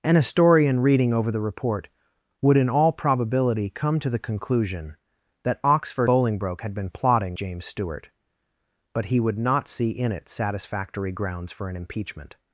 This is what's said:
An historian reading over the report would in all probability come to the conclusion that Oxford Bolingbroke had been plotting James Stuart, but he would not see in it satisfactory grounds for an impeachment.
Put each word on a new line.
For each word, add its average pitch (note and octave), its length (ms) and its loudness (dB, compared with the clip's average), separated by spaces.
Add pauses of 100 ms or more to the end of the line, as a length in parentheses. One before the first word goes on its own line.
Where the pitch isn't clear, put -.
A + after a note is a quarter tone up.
An E3 120 4
historian D#3 640 6
reading B2+ 340 4
over A2+ 180 0
the A2 80 -2
report G#2+ 480 -4 (540)
would C#3 160 6
in B2+ 120 4
all D3+ 220 4
probability B2 760 0
come D3+ 300 -2
to C#3+ 100 -2
the A#2 80 -2
conclusion G2 800 -2 (480)
that B2 200 -2
Oxford C#3+ 460 2
Bolingbroke A2 580 2
had G2+ 140 -8
been G2 160 -6
plotting G#2 460 0
James F2+ 300 -8
Stuart, E2+ 420 -8 (880)
but A2 120 -4
he A#2+ 140 0
would A2 180 0
not B2+ 300 0
see A2+ 220 -2
in A2+ 240 -4
it - 160 -10
satisfactory G2 840 -6
grounds F2+ 400 -6
for G2 160 -10
an F#2 80 -8
impeachment. F2 600 -10 (160)